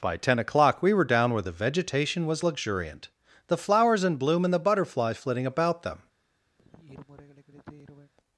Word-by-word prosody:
By - - -3
ten 125 -3 +1
o'clock 145 +3 +3
we 190 +4 +3
were 180 -4 +3
down 120 -2 +3
where 110 -3 -2
the 95 - -8
vegetation 150 - -2
was 160 +1 -3
luxuriant, 95 - -5 0.4
the 175 - +1
flowers 215 +3 +3
in 180 -3 +1
bloom 160 +6 0
and 180 0 +1
the 175 - -2
butterflies 145 - 0
flitting 125 +1 -5
about 165 +5 -1
them. - - -10
155 Hz, 150 wpm, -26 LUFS, 120-175 Hz, 0.4 s, o'clock